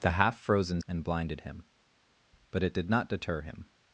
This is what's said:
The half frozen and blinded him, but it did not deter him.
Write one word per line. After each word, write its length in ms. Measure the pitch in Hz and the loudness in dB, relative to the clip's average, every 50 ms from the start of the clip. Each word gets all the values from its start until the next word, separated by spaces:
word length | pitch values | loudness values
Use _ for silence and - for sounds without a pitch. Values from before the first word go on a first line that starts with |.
The 100 | - 90 | 4 2
half 280 | 85 92 98 113 117 - | 4 4 4 2 2 -2
frozen 420 | - - 104 101 95 87 90 85 - | 0 2 4 4 4 2 0 -2 -2
and 160 | - 90 85 76 | -2 -4 -4 -2
blinded 380 | 82 85 82 82 82 78 69 | -2 -2 0 -2 -4 -6 -8
him, 240 | - 71 69 80 - _ _ _ _ _ _ _ _ _ _ _ _ _ _ _ _ _ - | -10 -12 -14 -14 -16 _ _ _ _ _ _ _ _ _ _ _ _ _ _ _ _ _ -2
but 100 | 92 92 | 0 0
it 100 | 90 - | 2 0
did 160 | 98 85 87 | -2 0 0
not 200 | 110 120 98 - | 0 0 0 -2
deter 320 | 101 90 - - 85 76 | -6 -6 -4 -4 -4 -4
him. 260 | 73 80 - - 87 _ _ _ _ _ | -6 -8 -12 -14 -16 _ _ _ _ _